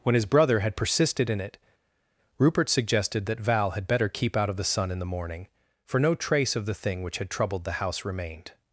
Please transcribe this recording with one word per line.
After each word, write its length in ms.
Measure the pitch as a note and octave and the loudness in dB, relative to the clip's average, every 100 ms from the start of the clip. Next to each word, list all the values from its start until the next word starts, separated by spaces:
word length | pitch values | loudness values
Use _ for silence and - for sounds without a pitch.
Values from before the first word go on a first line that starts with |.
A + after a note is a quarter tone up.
When 120 | B2+ | 4
his 100 | A#2+ | 2
brother 340 | G#2 C#3+ D#3 A2 | 6 6 6 4
had 180 | G#2+ - | 2 -2
persisted 520 | A2+ - D#3+ - A2+ | -2 2 0 2 -2
in 100 | G#2+ | -2
it, 180 | G2 - _ _ _ _ _ _ _ _ | -6 -12 _ _ _ _ _ _ _ _
Rupert 300 | C3+ - - | 4 4 0
suggested 580 | - A2 A2 G2 A2 G2+ | 0 2 0 0 -2 -2
that 140 | A2+ | -2
Val 300 | A2 A2+ G2+ | 2 2 2
had 180 | G2 F#2+ | -2 -2
better 200 | A#2+ G#2+ | 0 0
keep 280 | - A#2 A2 | 0 -2 0
out 140 | G#2 | 0
of 60 | F#2+ | -2
the 80 | |
sun 260 | G2+ - F#2+ | -2 -2 -2
in 100 | F#2 | -4
the 60 | F2+ | -4
morning. 420 | F2+ E2+ E2+ F#2 _ _ _ _ | -4 -6 -10 -14 _ _ _ _
For 140 | B2+ | 2
no 140 | D3+ | 2
trace 420 | E3+ - D3 C3 A#2 | 2 0 0 2 -2
of 100 | G#2 | -4
the 80 | |
thing 280 | G#2 G#2 F#2 | -4 -4 -4
which 160 | F2+ - | -6 -6
had 120 | G2 | -8
troubled 340 | - G#2 F#2+ | -4 -2 -2
the 160 | F2 E2+ | -4 -4
house 240 | F#2+ - | -4 -4
remained. 480 | G2+ F#2 E2+ D#2+ - - _ | -6 -6 -8 -12 -18 -20 _